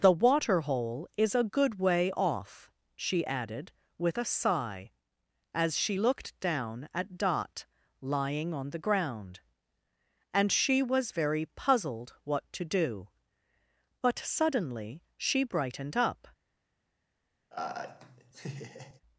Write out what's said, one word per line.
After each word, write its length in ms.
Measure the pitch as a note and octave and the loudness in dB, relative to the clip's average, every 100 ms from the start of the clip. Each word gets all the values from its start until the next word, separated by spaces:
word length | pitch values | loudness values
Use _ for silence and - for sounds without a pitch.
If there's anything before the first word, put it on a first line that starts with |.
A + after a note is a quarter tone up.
The 100 | F#3+ | 6
water 500 | E3+ A#3 D4 - F3+ | 6 6 4 2 0
hole 460 | C#3 B2+ A#2 B2 E3+ | 2 0 0 -4 -6
is 200 | - G#3+ | 0 2
a 80 | B3 | 2
good 360 | A3 C#4 C#4 G3 | 0 2 2 2
way 320 | F#3 F3 F3+ | 2 4 2
off," 580 | - F#3 A2+ - - - _ _ | 2 0 0 -6 -18 -20 _ _
she 280 | - - F3+ - | -10 -2 -2 0
added, 440 | C3 A2 A2+ F3 _ _ - | -4 -4 -6 -8 _ _ -2
with 180 | E3+ G3 | 0 0
a 80 | |
sigh, 640 | A#3+ - A3 E3 A2+ F#2+ G2 _ _ _ _ _ _ | -4 0 2 2 0 -6 -12 _ _ _ _ _ _
as 240 | D#3+ E3 - | 0 0 0
she 220 | - G3 | -2 2
looked 420 | A3+ C4+ - _ | 2 0 -8 _
down 480 | F3+ D3+ A2+ A#2 D3 | -2 -2 -2 -6 -6
at 240 | E3+ F#3+ F3+ | -6 -6 -2
Dot, 480 | G3 C#3 G2+ - - _ _ _ | 2 2 -2 -10 -18 _ _ _
lying 540 | C3 C#3+ C#3 D3 E3 | -2 0 0 -2 -2
on 160 | D#3 C#3 | -4 -6
the 100 | D#3+ | -4
ground, 600 | G#3+ G3+ D#3 A2+ F#2+ F2+ _ _ _ _ _ _ _ _ _ | 0 2 0 -4 -10 -14 _ _ _ _ _ _ _ _ _
and 200 | G3 G3+ | 0 2
she 280 | - - C4 | 2 2 2
was 300 | B3+ C4 B3 | 2 0 -2
very 380 | - D3+ D#3 D#3 | -2 0 0 -4
puzzled 680 | - - B3+ E3 A2+ A#2+ - | -4 2 2 2 -6 -10 -12
what 200 | - C#3+ _ | -2 -2 _
to 100 | - | -8
do. 460 | E3 F#3+ D3+ G#2 F#2 _ _ _ _ _ _ _ _ _ | -2 2 2 -2 -10 _ _ _ _ _ _ _ _ _
But 160 | B3 - | 0 0
suddenly 840 | - - D#4+ C4 D3+ A#2 G#2 D3+ _ _ | -6 0 2 2 -2 -4 -6 -10 _ _
she 280 | - C4+ | -2 0
brightened 520 | C4+ E3 C3 - C#3+ A#3 | 0 0 -2 -4 -4 0
up. 300 | A#3 - - _ _ _ _ _ _ _ _ _ _ _ _ - D#2+ - - - - - _ - - - B2+ - B2+ - _ | 0 0 -16 _ _ _ _ _ _ _ _ _ _ _ _ -10 -8 -8 -12 -14 -20 -20 _ -12 -10 -10 -12 -14 -20 -20 _